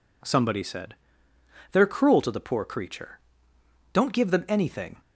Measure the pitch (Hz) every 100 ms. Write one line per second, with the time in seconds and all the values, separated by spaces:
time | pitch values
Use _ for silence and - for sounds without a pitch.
0 | _ _ - 139 113 101 92 92 90 -
1 | _ _ _ _ _ - - 185 202 -
2 | 285 196 127 107 - 117 95 123 90 -
3 | - - _ _ _ _ _ _ _ 185
4 | 262 214 208 180 - 208 151 - 87 -
5 | _